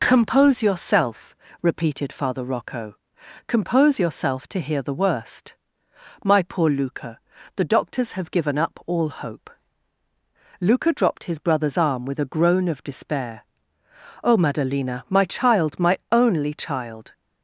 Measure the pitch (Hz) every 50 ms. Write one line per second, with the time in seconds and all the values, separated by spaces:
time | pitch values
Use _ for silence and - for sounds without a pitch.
0 | - - 247 247 226 - - 269 277 285 254 - 220 208 190 170 - - 220 180
1 | 139 120 110 - - - _ _ _ - - _ - 170 165 - 165 160 143 -
2 | 147 139 - - 147 131 120 135 123 127 131 120 - - - 123 110 107 - _
3 | _ _ _ _ - - - - _ - - 226 180 - 220 262 285 302 269 -
4 | 180 160 - - - 147 131 131 - _ - 190 139 135 156 139 131 147 139 143
5 | 190 190 143 117 110 - - - _ - - _ _ _ _ _ _ _ _ _
6 | - - - _ - 196 202 202 180 _ - - 165 156 143 135 139 127 _ -
7 | - 123 113 _ _ _ _ - - - _ - 175 147 220 220 - _ - -
8 | 247 - - 196 175 - - 180 147 147 131 147 160 - _ - - - 175 170
9 | 160 151 - - - 120 107 - _ - - _ _ _ _ _ _ _ _ _
10 | _ _ _ _ _ _ _ _ _ _ - _ 180 180 240 254 - 339 311 -
11 | 208 - - - - - 165 143 _ 175 160 151 151 147 - 185 165 147 135 123
12 | 123 131 139 151 143 131 - 156 165 170 180 185 185 175 151 - _ 151 135 -
13 | - _ 156 139 127 117 113 107 _ _ _ _ _ _ _ _ _ _ _ -
14 | - - - - - - 240 196 170 147 - 151 135 131 139 139 135 127 123 123
15 | - _ 185 196 196 180 - - - 247 233 190 160 151 - - 175 175 185 -
16 | _ _ 233 233 247 240 185 156 143 147 151 - - - 151 131 120 117 113 110
17 | 110 - _ _ _ _ _ _